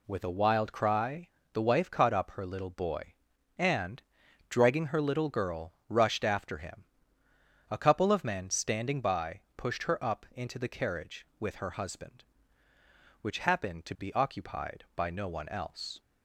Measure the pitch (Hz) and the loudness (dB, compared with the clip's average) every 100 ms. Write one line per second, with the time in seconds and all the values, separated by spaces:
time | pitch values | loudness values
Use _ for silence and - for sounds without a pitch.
0 | - 95 92 90 107 110 107 - 107 107 | -6 -4 -4 4 4 4 0 0 2 2
1 | 117 156 175 _ _ 113 113 131 185 - | 0 -6 -14 _ _ 0 4 4 2 4
2 | 123 101 - - 92 92 95 90 87 73 | 4 4 0 -6 -6 -6 -6 -4 -2 -2
3 | - _ _ _ _ - 180 131 90 123 | -6 _ _ _ _ -2 0 0 -2 -10
4 | _ _ _ _ _ 120 120 143 156 156 | _ _ _ _ _ 6 6 6 -2 0
5 | 147 143 156 120 92 82 82 _ _ 107 | 0 0 0 0 -2 -4 -8 _ _ 4
6 | 110 - 107 101 - 87 85 - _ _ | 4 4 0 0 -4 -10 -10 -14 _ _
7 | _ _ _ _ _ _ _ 110 151 151 | _ _ _ _ _ _ _ 2 4 6
8 | 190 202 120 95 92 - - 110 120 143 | 4 4 2 -4 -4 -2 0 -2 0 0
9 | 104 90 80 98 _ - 123 - - 170 | 2 0 -2 -8 _ -6 -4 -2 -2 0
10 | 120 104 - - 123 120 120 - 120 85 | 0 -4 -6 -10 -8 -6 -8 -2 -2 -2
11 | - - - _ 104 - 95 98 95 - | -8 -16 -18 _ -6 -4 -6 -4 -8 -8
12 | - - _ _ _ _ _ _ _ _ | -16 -18 _ _ _ _ _ _ _ _
13 | - _ 107 - 165 180 98 82 - - | -20 _ -8 -2 0 0 -2 -8 -10 -8
14 | 98 117 131 - - - 69 - - - | -2 0 0 -2 -8 -8 -8 -10 -12 -4
15 | 87 90 98 82 78 101 82 - - - | -4 -4 -6 -6 -6 -6 -8 -10 -12 -14
16 | _ _ | _ _